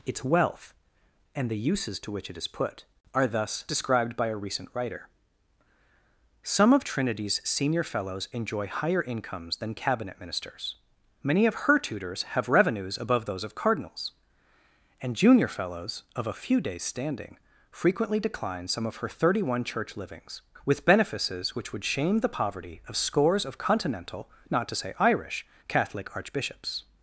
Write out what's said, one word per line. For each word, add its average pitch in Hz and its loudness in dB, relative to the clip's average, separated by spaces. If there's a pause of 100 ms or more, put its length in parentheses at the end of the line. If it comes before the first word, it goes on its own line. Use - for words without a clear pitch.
Its - -6
wealth, 147 0 (640)
and 127 -2
the 110 -2
uses 113 -2
to - -8
which 101 -6
it 90 -10
is 82 -4
put, - -2 (280)
are 131 4
thus 107 -2
described 120 2
by 117 2
a 110 -2
recent 101 -6
writer: 117 -4 (1300)
"Some 220 6
of 277 4
Trinity's 110 -2
senior 160 0
fellows 98 -4
enjoy 110 -2
higher 160 0
incomes 95 -6
than 110 -4
Cabinet 110 -2
ministers; - -10 (440)
many 170 4
of 220 0
her 294 6
tutors 95 -6 (100)
have 127 0
revenues 123 4
above 120 0
those 92 -4
of 107 -10
cardinals; - -2 (880)
and 123 -4
junior 202 8
fellows, 90 -6 (140)
of 117 -2
a 107 -6
few 254 0
days' 95 -4
standing, 123 -6 (320)
frequently 208 2
decline 95 -4
some 113 -2
of 110 -6
her 113 -4
thirty 190 4
one 123 0
church - -4
livings - -10 (240)
with 143 2
benefices 160 2
which - -6
would 101 -6
shame 185 2
the - -2
poverty 90 -4
of 107 -8
scores 165 2
of 135 -10
continental, 113 -2 (180)
not 123 0
to - -6
say - -6
Irish, 185 2 (220)
Catholic - -2
archbishops. - -8 (180)